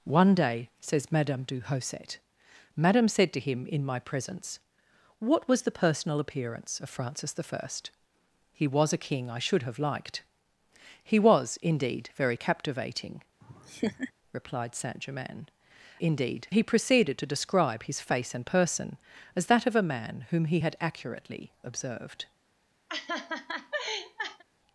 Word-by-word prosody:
"One 185 +7 +8
day," 120 -9 +1
says 145 -4 -1
Madame 145 -4 +1
du 130 -1 -6
Hausset, 130 0 -5 0.6
"madame 195 +9 +6
said 200 -3 +4
to 135 - -1
him, 130 -2 -4
in 145 -4 -2
my 130 -2 -2
presence, 145 - -6 0.6
'What 280 +9 +2
was 255 -2 +5
the 235 - -3
personal 155 -3 +2
appearance 125 -5 -5
of 140 - -10
Francis 140 +2 -6
I? - - -6 0.9
He 155 - -1
was 150 +2 +3
a 170 - -1
king 130 -4 -3
I 115 - -7
should 180 +9 +2
have 130 -3 -7
liked.' 145 -5 -3 0.8
'He 215 - +4
was, 215 -1 +7
indeed, 145 -7 -1
very 125 -4 +1
captivating,' - - -3 1.1
replied 120 -1 -7
Saint - - -6
Germain; - - -9 0.5
indeed 145 -7 -1
he 225 +3 +6
proceeded 225 - +4
to 150 -1 -5
describe 145 - +2
his 145 - -4
face 125 -2 -1
and 125 -1 -7
person, 180 -3 +2 0.4
as 180 -2 0
that 240 +2 +6
of 245 -2 +2
a 225 - +7
man 130 - -4
whom 165 -1 +2
he 170 +2 +2
had 155 -2 -1
accurately 165 -2 -7
observed. - - -8
150 Hz, 135 wpm, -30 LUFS, 130-180 Hz, 1.1 s, One